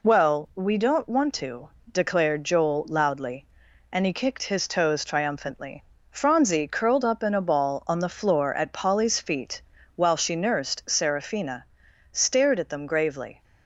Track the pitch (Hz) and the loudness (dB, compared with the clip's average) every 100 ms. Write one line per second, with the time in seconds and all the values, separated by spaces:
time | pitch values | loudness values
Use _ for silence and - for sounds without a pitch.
0 | 214 214 156 147 151 - 190 214 233 302 | 6 6 6 2 -4 -4 0 2 2 2
1 | - 247 294 - 135 120 147 - - 180 | 0 0 0 -2 -8 -10 -16 -20 -4 -2
2 | 175 180 156 151 147 175 156 147 151 156 | 0 2 2 0 0 2 4 0 -2 0
3 | 147 139 127 131 _ _ - - _ 185 | 0 0 -8 -10 _ _ -20 -20 _ -2
4 | 190 175 262 - - 196 - - 160 151 | -2 0 -4 -4 -4 -4 -2 0 0 0
5 | - 151 147 143 143 131 135 - - _ | -2 -2 -2 -6 -10 -10 -14 -16 -20 _
6 | _ - 277 320 240 160 147 - 226 269 | _ -2 2 4 4 2 0 -2 2 2
7 | 240 226 214 202 175 147 139 139 - 170 | 0 0 0 0 2 2 2 -2 -2 -2
8 | 175 - 208 156 143 - 156 - 190 202 | -2 -2 2 2 2 -2 -4 -2 0 2
9 | 226 - - 143 - - - - - - | 0 -2 -2 -4 -4 -14 -16 -20 -18 0
10 | 175 160 - 165 208 196 139 - - - | 2 2 -2 -2 0 -2 -4 -8 -4 -2
11 | 156 143 - 214 151 123 - _ - _ | 0 -2 -6 -6 -6 -8 -14 _ -20 _
12 | _ - - 254 285 220 156 147 143 156 | _ -4 0 2 2 2 -2 -8 -2 0
13 | 156 139 113 - _ _ | 0 -4 -12 -14 _ _